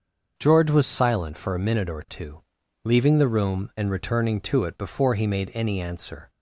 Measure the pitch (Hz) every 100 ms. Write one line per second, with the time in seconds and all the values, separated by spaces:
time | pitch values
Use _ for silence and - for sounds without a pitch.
0 | _ _ _ _ 147 160 156 147 135 -
1 | 123 110 80 78 - 92 101 113 85 78
2 | - - 78 73 _ _ _ _ 113 120
3 | 135 151 139 110 98 95 101 - 104 95
4 | - 117 117 107 - 139 85 - 98 -
5 | 135 107 107 98 95 113 113 98 87 87
6 | - - - _